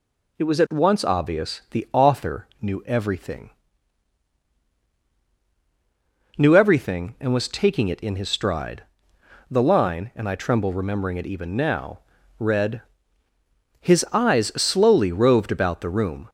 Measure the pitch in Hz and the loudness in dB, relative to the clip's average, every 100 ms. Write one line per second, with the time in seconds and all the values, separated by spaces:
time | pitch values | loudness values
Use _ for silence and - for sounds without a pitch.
0 | _ _ _ _ 160 151 160 156 175 208 | _ _ _ _ -2 2 0 2 2 2
1 | - 90 85 78 85 - _ 117 - 127 | 0 -2 -2 -6 -6 -12 _ -6 -2 4
2 | 139 131 87 67 - _ 101 98 - 120 | 4 2 -6 -8 -14 _ -6 -6 -4 -4
3 | 104 92 - 73 - _ _ _ _ _ | -2 -4 -6 -14 -14 _ _ _ _ _
4 | _ _ _ _ _ _ _ _ _ _ | _ _ _ _ _ _ _ _ _ _
5 | _ _ _ _ _ _ _ _ _ _ | _ _ _ _ _ _ _ _ _ _
6 | _ _ _ - 147 175 214 151 - 90 | _ _ _ 2 6 8 6 2 0 -6
7 | 87 - 131 123 - - 202 190 98 - | -6 -8 -2 -2 -4 -2 0 0 -2 -4
8 | 107 95 98 - 107 80 60 60 - _ | -6 -6 -6 -4 -2 -4 -6 -12 -20 _
9 | _ _ _ - _ 127 131 190 98 82 | _ _ _ -20 _ 0 4 4 2 -2
10 | 110 - 107 95 - 117 98 92 95 104 | -8 -8 -6 -4 0 0 0 -4 -4 -4
11 | 95 90 85 92 85 104 156 92 67 - | -4 -6 -8 -10 -6 -4 -2 -4 -8 -16
12 | _ _ _ _ 110 104 107 117 _ _ | _ _ _ _ -2 0 0 -4 _ _
13 | _ _ _ _ _ _ _ _ - 175 | _ _ _ _ _ _ _ _ 2 2
14 | - 208 240 135 104 - - 190 220 196 | 2 0 2 2 0 -4 -4 2 4 6
15 | 95 85 123 120 101 92 92 85 90 95 | 2 2 4 4 2 -2 -2 -2 -4 -2
16 | 98 69 - | -4 -6 -14